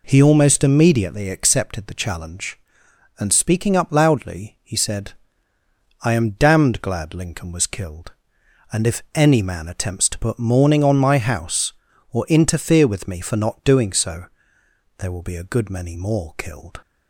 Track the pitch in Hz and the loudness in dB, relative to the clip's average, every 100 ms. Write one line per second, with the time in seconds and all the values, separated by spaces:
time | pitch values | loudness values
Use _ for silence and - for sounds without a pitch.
0 | - 135 143 151 143 - 139 139 170 131 | 4 6 6 6 4 2 2 6 6 4
1 | 90 104 98 92 - 135 107 - 101 92 | -2 -8 -10 -4 -2 -2 -4 -10 -14 -10
2 | - 82 80 90 - - _ _ _ _ | -8 -8 -10 -14 -14 -16 _ _ _ _
3 | _ _ 104 - - 180 208 185 165 151 | _ _ 0 0 2 0 2 0 0 2
4 | 160 139 - 87 107 _ _ 107 - 101 | 2 2 -4 -12 -14 _ _ -6 -4 -6
5 | 101 - _ _ _ _ _ _ _ _ | -8 -20 _ _ _ _ _ _ _ _
6 | 117 117 113 98 147 160 143 107 98 90 | -2 0 0 2 4 6 4 0 -6 -6
7 | 80 90 90 82 90 87 - - 90 78 | -8 -12 -12 -12 -12 -6 -6 -6 -12 -12
8 | - _ _ _ _ _ _ 107 113 - | -20 _ _ _ _ _ _ -2 -2 -2
9 | - 160 147 123 95 87 80 87 107 92 | -6 2 4 4 0 -6 -10 -8 -8 -4
10 | - - 117 - 117 123 143 151 143 139 | -4 -2 -6 -4 2 4 4 4 4 4
11 | 135 139 110 101 82 - - _ _ _ | 2 2 0 -4 -6 -6 -6 _ _ _
12 | _ 117 - 160 160 151 - 160 139 101 | _ -6 2 4 4 0 2 4 4 0
13 | - 90 - 110 110 - - 135 104 - | -8 -10 -6 -4 -4 -2 2 2 2 -4
14 | - 82 - _ _ _ _ _ _ _ | -6 -10 -16 _ _ _ _ _ _ _
15 | 95 90 85 87 90 120 101 92 90 85 | -8 -8 -10 -10 -4 -4 -4 -8 -10 -8
16 | 98 110 80 - - - - - _ _ | -4 -4 -6 -12 -12 -12 -18 -20 _ _